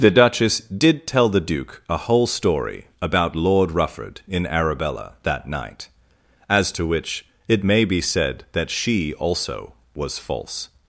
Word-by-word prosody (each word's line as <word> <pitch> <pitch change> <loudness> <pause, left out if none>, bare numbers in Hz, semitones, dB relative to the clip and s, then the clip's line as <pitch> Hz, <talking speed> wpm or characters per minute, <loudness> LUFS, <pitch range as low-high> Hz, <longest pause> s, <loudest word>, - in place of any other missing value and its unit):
The 105 - +10
Duchess 120 -2 +5
did 150 +10 +3
tell 125 -5 +4
the 100 -1 +3
Duke 80 -6 -6
a - - -1
whole 120 +1 +3
story - - -1 0.2
about 85 -4 +1
Lord 95 +1 +3
Rufford 85 -2 -3
in 90 -2 -2
Arabella 80 -3 -2
that - - -3
night, 70 -3 -8 0.6
as 100 -2 +4
to 90 -4 -3
which 80 -1 -3 0.2
it 105 -4 +3
may 105 +3 +5
be 95 -4 0
said 85 - -1
that - - -1
she 100 -10 0
also 85 +2 -4 0.2
was - - -5
false. - - -7
95 Hz, 155 wpm, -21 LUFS, 85-110 Hz, 0.6 s, The